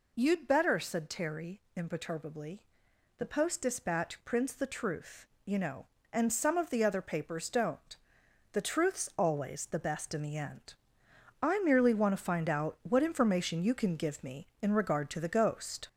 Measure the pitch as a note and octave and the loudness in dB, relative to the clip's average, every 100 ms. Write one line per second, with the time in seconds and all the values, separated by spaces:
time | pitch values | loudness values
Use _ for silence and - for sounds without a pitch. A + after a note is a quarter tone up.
0 | _ - C4+ F4 C#4+ C#4 E4+ F#3+ - F3 | _ 0 2 2 4 4 4 2 0 -6
1 | D#3 - D#3+ D#3 E3+ G3 _ - E3+ D#3+ | -6 -6 -6 -6 -10 -14 _ -8 -6 -6
2 | - D#3+ D3+ D3+ D3+ G3 _ _ _ _ | -6 -8 -8 -10 -12 -12 _ _ _ _
3 | _ _ A#3 D4 E4 - B3+ - - E3 | _ _ -4 0 0 0 -4 -4 -2 -2
4 | E3+ - - A#3+ C4+ - C4 - G#3+ D#3+ | -2 -8 -2 0 0 -4 -6 -2 -4 -4
5 | - - - _ - G3+ E3 C3 - _ | -10 -20 -20 _ -4 -2 -2 -6 -16 _
6 | _ A3+ A#3 - D4+ F4 E4 A#3 G#3+ F#3+ | _ 0 0 2 2 0 -2 2 2 0
7 | - D#3+ - E3 - B3 G3+ - _ - | -4 -6 -4 -8 -2 0 0 -4 _ -20
8 | _ _ _ _ _ G#3 - D4+ F4+ - | _ _ _ _ _ -4 -2 2 0 0
9 | - - E3+ D3 C3+ C#3+ - E3 D#3+ D3+ | -6 0 0 0 -4 -8 -6 -4 -4 -4
10 | - D#3 D3 D3+ C#3 C3+ - - _ _ | -6 -6 -6 -6 -8 -12 -20 -20 _ _
11 | _ - - _ C#4+ G4+ F4 B3+ B3 G#3+ | _ -20 -20 _ 0 2 6 8 8 6
12 | G#3 F#3+ - F3 D#3+ D3 D#3 - E3 B3+ | 4 2 0 0 2 0 -2 -6 2 2
13 | D#4+ E4 A3+ F3+ - E3 F#3+ B3+ G3+ B2+ | 4 4 4 4 0 0 0 0 0 0
14 | D#3+ C#3+ C#3 C3+ - _ G3+ G#3 F#3 D3 | -4 -4 -12 -12 -16 _ 0 2 2 0
15 | D3 E3 E3 A3 G#3+ - - - - | -2 -6 -2 2 2 0 -10 -12 -14